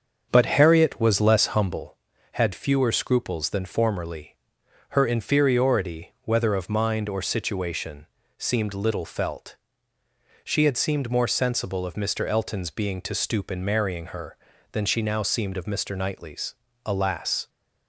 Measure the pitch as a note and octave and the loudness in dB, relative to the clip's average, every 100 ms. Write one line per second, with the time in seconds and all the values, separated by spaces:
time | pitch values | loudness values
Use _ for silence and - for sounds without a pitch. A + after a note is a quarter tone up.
0 | _ _ _ B2 A#2 - D#3 E3 D#3+ - | _ _ _ 4 4 6 6 8 4 4
1 | A2+ G2+ G#2+ A2 - A2 G2 E2+ - _ | 2 4 4 4 4 0 0 -4 -8 _
2 | _ _ _ - A2 - - C#3 B2 A2+ | _ _ _ -2 -2 0 0 2 2 0
3 | - B2 - E2+ - G2 F#2 - A#2 F#2+ | 2 0 0 -4 -2 -4 -2 0 2 0
4 | E2+ D#2+ - _ _ _ _ _ _ - | -4 -8 -12 _ _ _ _ _ _ 0
5 | B2 A#2 - C#3+ C#3 B2 C3 A#2 F2+ E2 | 2 0 2 4 4 4 4 2 0 -8
6 | E2+ _ - A2+ A2 G2 - G#2+ A2+ A2 | -12 _ 0 2 2 0 0 0 0 0
7 | G#2 G2 - F#2+ - F#2+ F2 E2 E2+ D2 | -2 -4 -2 -4 -2 -4 -4 -4 -8 -12
8 | D2 _ _ _ - A#2 G#2+ G2 A2 G2+ | -18 _ _ _ -4 -2 -2 -2 -2 -2
9 | E2+ - F2 D2 - - _ _ _ _ | -6 -4 -4 -4 -14 -20 _ _ _ _
10 | _ _ _ _ - - D3+ C3 - D3 | _ _ _ _ -4 2 2 2 -2 -2
11 | A#2 B2 A#2+ - B2+ B2 G2+ F#2+ F2+ G#2 | 0 0 0 0 0 -2 -4 -4 -4 -4
12 | G2+ - F2 A2 - G2+ F2 - G#2 F#2+ | -4 -4 0 0 -2 -6 -6 -4 -4 -4
13 | - G2+ - A2 - F#2 F#2+ G#2+ G2+ F2 | -6 -6 -2 -4 -2 -4 0 0 0 -4
14 | E2 F2+ D#2 - _ _ _ G#2+ G#2 A#2 | -8 -10 -12 -14 _ _ _ -4 -2 -2
15 | G#2+ G#2+ G#2 - G2 F#2 F2 G2+ - F#2+ | -2 -2 -2 -2 -2 -4 -4 -6 -4 -4
16 | F#2+ - D#2+ D2 - _ _ _ - G2 | -4 -4 -12 -10 -12 _ _ _ -4 -2
17 | F#2+ E2+ - - - _ _ _ | -2 -2 -4 -6 -8 _ _ _